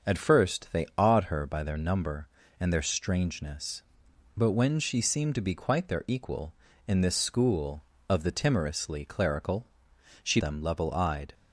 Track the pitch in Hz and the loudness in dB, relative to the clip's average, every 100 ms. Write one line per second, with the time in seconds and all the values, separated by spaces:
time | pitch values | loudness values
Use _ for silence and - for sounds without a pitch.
0 | - 92 - 151 92 - - 87 - - | -2 -2 6 6 6 0 -4 -4 -2 2
1 | 104 113 90 78 71 76 76 76 80 95 | 4 4 2 -4 -2 -4 -4 -4 -2 0
2 | 78 73 73 _ _ _ 90 82 76 - | -2 -6 -12 _ _ _ 0 0 0 -4
3 | - 90 87 - 73 71 - - _ _ | 0 0 0 -4 -10 -10 -12 -12 _ _
4 | _ - - - 113 104 131 156 - 120 | _ -20 -14 0 2 4 2 2 0 0
5 | - 147 151 127 98 85 - 147 180 87 | 0 0 -2 -2 -2 -4 0 0 0 -4
6 | - - - 69 76 - _ _ - 95 | -2 -6 -4 -8 -8 -14 _ _ 0 2
7 | 90 - - 120 123 90 71 73 _ _ | 4 2 -2 2 2 2 -2 -8 _ _
8 | - 92 85 - 147 117 73 - - 76 | -2 0 0 0 2 2 0 -4 -6 -8
9 | 71 - 87 73 - 98 - _ _ _ | -6 -2 0 0 -2 -4 -6 _ _ _
10 | - - - - 73 76 80 80 80 87 | -20 -12 -2 0 0 -4 -4 -2 -2 0
11 | 87 73 71 - _ | 0 -2 -8 -18 _